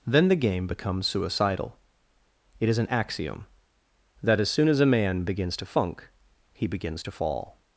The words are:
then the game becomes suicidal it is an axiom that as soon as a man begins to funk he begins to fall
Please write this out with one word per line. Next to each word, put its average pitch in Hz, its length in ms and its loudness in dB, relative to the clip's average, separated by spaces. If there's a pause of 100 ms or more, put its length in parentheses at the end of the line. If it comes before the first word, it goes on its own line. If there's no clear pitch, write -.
then 151 240 6
the 190 60 6
game 98 300 0
becomes 92 400 -4
suicidal 98 720 -2 (800)
it 110 80 2
is 113 120 2
an 113 80 0
axiom 92 640 -6 (760)
that 110 160 4
as 104 100 0
soon 151 200 2
as 143 100 2
a 143 60 6
man 101 400 2
begins 92 320 -2
to - 80 -12
funk - 440 -2 (440)
he - 140 -4
begins 85 360 -6
to 98 100 -10
fall 73 460 -6 (180)